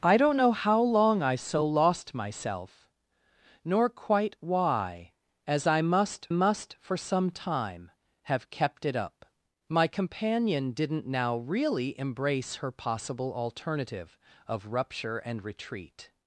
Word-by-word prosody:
I 180 +4 +8
don't 290 +2 +5
know 250 -2 +7
how 215 0 +4
long 220 -3 +5
I 130 -4 +2
so 150 +4 0
lost 155 +3 +3
myself, 100 -5 -7 0.7
nor 215 +9 +3
quite 210 -2 0
why 105 - -1 0.3
as 145 +1 0
I 160 0 +5
must 185 +5 +1
must 195 +5 +1
for 190 - -4
some 185 +1 0
time 100 - -5 0.3
have - - -3
kept - - -2
it - - -1
up - - -4 0.5
my 165 0 +5
companion 200 - -1
didn't 155 +2 -2
now 125 -2 0
really 140 - -1
embrace 135 0 -2
her 135 -2 -6
possible 125 +2 -5
alternative 125 +3 -6 0.3
of 110 -2 -6
rupture 115 -1 -3
and 115 -4 -8
retreat. 105 -1 -12
155 Hz, 135 wpm, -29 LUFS, 120-195 Hz, 0.7 s, I